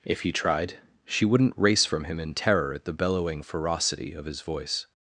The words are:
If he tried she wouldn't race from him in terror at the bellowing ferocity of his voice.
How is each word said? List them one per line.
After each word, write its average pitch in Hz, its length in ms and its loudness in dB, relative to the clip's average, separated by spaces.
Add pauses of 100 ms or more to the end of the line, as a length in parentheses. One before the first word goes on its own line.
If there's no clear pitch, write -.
If - 180 0
he 87 100 0
tried 82 440 0 (300)
she - 200 2
wouldn't 127 320 6
race 104 260 4
from 78 220 -2
him 80 140 -6
in 80 140 -6
terror 78 400 2
at 71 120 -10
the 85 80 -4
bellowing 85 520 0
ferocity - 720 -4
of 76 140 -10
his 73 160 -8
voice. - 440 -6 (200)